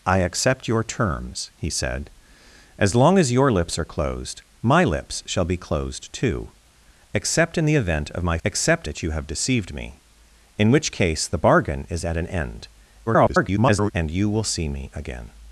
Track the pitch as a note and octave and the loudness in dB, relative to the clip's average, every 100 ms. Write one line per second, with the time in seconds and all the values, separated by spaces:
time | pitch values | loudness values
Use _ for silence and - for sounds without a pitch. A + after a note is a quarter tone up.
0 | - F#2+ F2 - B2+ C3 - A2+ A2 - | 2 2 2 0 0 0 0 -2 -2 -2
1 | A2 B1+ B1 - - _ D#2+ - C2 B1+ | -2 -2 -6 -10 -12 _ -6 -4 -4 -6
2 | D2 - - - - - - - G2+ A#2+ | -10 -16 -20 -20 -20 -20 -20 -2 2 6
3 | D3 G3 C3+ B2 C#3 G2 E2+ - D#2 - | 6 6 4 4 4 4 0 -4 -6 -4
4 | C#2 B1+ B1+ - _ _ A2 D#3 D3+ C#2+ | -4 -4 -10 -14 _ _ 2 4 4 0
5 | - - - - E2+ F2+ - D#2 C2+ - | -4 -12 -4 -2 0 -2 -2 -4 -4 -8
6 | - - A#2+ C2 G#1+ _ _ _ _ _ | -14 -4 -2 -2 -8 _ _ _ _ _
7 | _ G#2+ - - E3 E3+ D3+ D3+ F#2 D#2 | _ -4 0 0 2 0 2 2 2 -2
8 | D2+ - F2 E2 G#2 - - E3 D#2 D2 | -2 -4 -2 -2 -2 -2 0 0 -2 -6
9 | E2 D#2 D2 D#2+ - B2 F2+ C#2+ A1+ - | -4 -4 -6 -6 0 -2 -2 -10 -12 -16
10 | _ _ _ _ _ - G#2+ C3+ - - | _ _ _ _ _ 2 6 6 4 0
11 | F#2 D#2 - - A2 E3 G2 C#2 - E2+ | 0 0 -4 2 4 4 2 -6 -6 -6
12 | E2+ E2 E2+ F2+ C2+ A1+ - _ - - | -4 -4 -4 -4 -6 -10 -18 _ -20 -8
13 | A2+ A2+ G#2 - G#2 G2 G#2+ G2+ G2+ - | 0 4 4 2 0 2 2 2 2 0
14 | D#2 F2 G#2 G#2+ G#2 - D#2 C#2 C2+ D#2 | -2 0 0 0 -2 -4 -4 -6 -8 -12
15 | C#2+ A#1+ A1 - - | -10 -12 -14 -18 -20